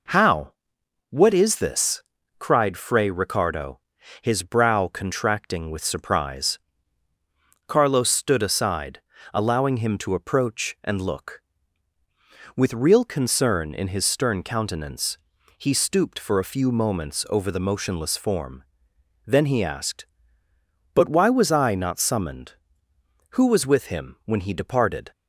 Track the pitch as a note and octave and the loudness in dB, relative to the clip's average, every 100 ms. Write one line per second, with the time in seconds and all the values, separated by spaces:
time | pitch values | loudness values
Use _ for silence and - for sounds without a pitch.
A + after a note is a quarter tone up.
0 | - F3 G#3 E2 C#2+ _ _ _ _ _ | 0 2 4 2 -4 _ _ _ _ _
1 | _ C3 G#3+ F#3+ G#3+ - D#2 - - - | _ 4 4 6 2 2 -2 -2 -2 -4
2 | _ _ _ _ - C3+ G#2 F2+ - A#2+ | _ _ _ _ 2 2 2 -2 0 2
3 | G#2 F2 F#2+ G#2+ E2+ D#2+ C#2 C2 _ _ | 2 0 -2 0 0 -2 -8 -12 _ _
4 | - - A#2+ G2+ F#2 A#2 A#2 G#2+ F2+ - | -20 -6 -2 -2 0 2 4 2 0 -4
5 | F#2+ - A2 G#2+ _ F2 D#2+ D#2 - E2 | -6 -2 -2 -2 _ -8 -6 -6 -6 -6
6 | - F#2 C#2+ C2+ - - _ _ _ _ | 0 0 0 -6 -6 -6 _ _ _ _
7 | _ _ _ _ _ _ - D3+ C#3+ C3+ | _ _ _ _ _ _ -2 2 4 2
8 | A#2+ - - B2+ G2+ - A2 E2 C#2 - | 2 -2 0 0 2 -2 -2 -4 -8 -14
9 | _ _ - - A2 A#2+ C3+ B2 A2+ G2+ | _ _ -8 -2 0 0 0 0 -2 -2
10 | - F2+ - C#3 B2 - - - - G2+ | -2 -4 0 -2 0 -4 -10 -8 -6 -4
11 | F#2+ C#2 - - _ _ _ _ _ _ | -4 -8 -12 -20 _ _ _ _ _ _
12 | _ _ _ - - - C3 A2+ C#3+ A3+ | _ _ _ -20 -12 0 0 2 4 4
13 | A#3+ - B2 - B2+ F2+ D#2 D2 F#2 G2 | 4 -2 -2 2 2 0 -2 -6 -4 -2
14 | - - B2+ G2 - A2+ G#2+ E2 D2 B1 | -2 -2 -2 -2 -4 -4 -4 -6 -8 -8
15 | - - _ _ _ _ C#3 C3 - G3 | -8 -8 _ _ _ _ -2 0 0 0
16 | E3+ - - G2+ F#2 C3+ C3 A#2 A2 F#2 | 0 -4 -2 -2 0 -2 0 2 0 -2
17 | D2+ - - G#2 F#2+ F2+ F#2 G2+ - F2 | -4 -8 -2 -2 -2 -2 -2 -2 -4 -4
18 | D#2 - - F#2 C2+ C2 _ _ _ _ | -4 -4 -4 -4 -6 -14 _ _ _ _
19 | _ _ - C3 D3 C3 E2+ C#2+ - - | _ _ 2 2 4 0 -2 -4 -10 -10
20 | - _ _ _ _ _ _ _ _ - | -20 _ _ _ _ _ _ _ _ 2
21 | C3 D#3 G#3 C4 F#3+ D3+ C3 F#2+ F2+ - | 4 4 4 4 2 4 2 0 -2 -2
22 | - A#2+ E2 C2 - _ _ _ _ _ | -2 -2 -2 -8 -16 _ _ _ _ _
23 | _ _ _ - B3+ G#3 C3 C#3 - E2+ | _ _ _ 0 4 4 4 2 2 -6
24 | C2 - - G#2+ F#2 F2 - B2+ G#2+ D2+ | -6 -14 -4 -2 -2 -6 -2 2 2 0
25 | A#1 _ | -12 _